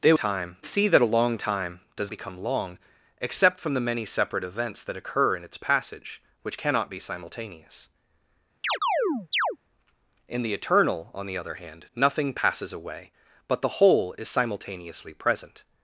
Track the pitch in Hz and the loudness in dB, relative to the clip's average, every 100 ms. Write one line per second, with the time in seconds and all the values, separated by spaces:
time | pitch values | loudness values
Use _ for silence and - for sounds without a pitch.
0 | 151 160 107 98 87 90 - 208 202 160 | 6 6 2 -2 -6 -4 0 2 6 6
1 | 117 113 120 113 - 101 90 90 _ - | 6 4 2 0 -2 -2 -4 -8 _ -8
2 | 101 104 98 90 107 131 95 90 _ _ | -6 -6 -10 -8 -2 -2 -4 -10 _ _
3 | _ _ 123 - 185 - 160 135 120 120 | _ _ -4 4 4 4 -2 0 0 -2
4 | 110 - 104 101 92 101 120 101 - 92 | -2 0 0 -2 -4 -4 -6 -6 -8 -10
5 | - - 131 92 87 - - 139 - 76 | -4 2 2 0 -6 -10 0 0 -2 -12
6 | - - _ _ 110 - 147 127 104 92 | -14 -18 _ _ -10 -4 0 0 0 -8
7 | - 90 85 - 113 82 76 - - _ | -8 -8 -8 -10 -10 -12 -16 -16 -16 _
8 | _ _ _ _ _ _ - - 1077 719 | _ _ _ _ _ _ -6 -2 0 2
9 | 427 262 180 - 679 403 _ _ _ _ | 2 0 -2 0 0 -4 _ _ _ _
10 | _ _ _ 123 117 98 - 190 160 87 | _ _ _ -4 -2 -4 2 4 4 0
11 | 87 - 98 92 85 80 87 80 - - | -4 -8 -6 -6 -6 -10 -12 -16 -14 0
12 | 139 - 143 - 101 - 92 90 85 80 | 0 2 -2 2 0 0 -8 -8 -8 -10
13 | 92 _ _ _ - 127 127 - 196 139 | -14 _ _ _ -4 -2 -2 6 8 8
14 | 92 - 113 - 120 104 - 92 85 - | 2 -4 -2 0 0 -2 -6 -10 -10 -12
15 | 80 78 120 113 85 - _ _ | -14 -4 0 0 -4 -20 _ _